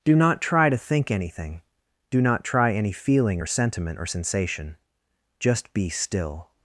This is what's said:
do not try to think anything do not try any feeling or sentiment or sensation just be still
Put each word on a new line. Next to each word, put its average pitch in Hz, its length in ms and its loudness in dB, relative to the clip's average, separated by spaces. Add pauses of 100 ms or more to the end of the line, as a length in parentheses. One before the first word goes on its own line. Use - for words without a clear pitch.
do 156 120 6
not 165 260 4
try 160 260 4
to 135 100 2
think 147 340 -2
anything 82 500 -6 (480)
do 127 120 2
not 123 220 0
try 120 300 2
any 104 180 -2
feeling 113 480 2
or 82 80 -4
sentiment 87 540 -2
or 82 80 -8
sensation 85 720 -4 (640)
just 120 320 0
be 95 160 0
still 82 640 -6 (160)